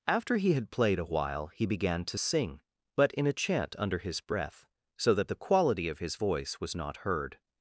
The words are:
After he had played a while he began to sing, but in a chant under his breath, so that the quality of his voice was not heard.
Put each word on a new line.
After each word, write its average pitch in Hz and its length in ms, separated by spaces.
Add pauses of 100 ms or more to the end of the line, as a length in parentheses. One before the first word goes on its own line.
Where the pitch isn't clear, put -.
After 226 300
he 190 160
had 123 180
played 104 280
a 85 60
while 76 420
he - 180
began 87 400
to - 120
sing, 98 460 (340)
but 143 180
in 143 120
a 143 80
chant - 440
under 92 200
his 85 240
breath, - 440 (320)
so 117 160
that 95 140
the 98 80
quality 131 520
of 76 120
his 85 160
voice 82 480
was - 140
not 73 220
heard. 78 420 (220)